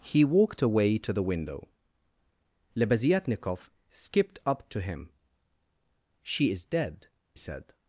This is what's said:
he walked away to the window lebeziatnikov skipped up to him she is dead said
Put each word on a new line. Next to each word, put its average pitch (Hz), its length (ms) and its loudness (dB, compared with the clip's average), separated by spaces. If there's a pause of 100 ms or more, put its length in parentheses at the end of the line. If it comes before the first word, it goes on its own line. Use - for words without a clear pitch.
he 151 240 4
walked 185 380 2
away 107 340 4
to 110 160 -4
the 98 100 0
window 82 460 -4 (1040)
lebeziatnikov 117 920 0 (220)
skipped - 540 -2
up 139 240 -4
to 107 120 -6
him 80 300 -8 (1120)
she - 280 0
is 95 140 -8
dead 127 400 -4 (300)
said - 380 -12 (160)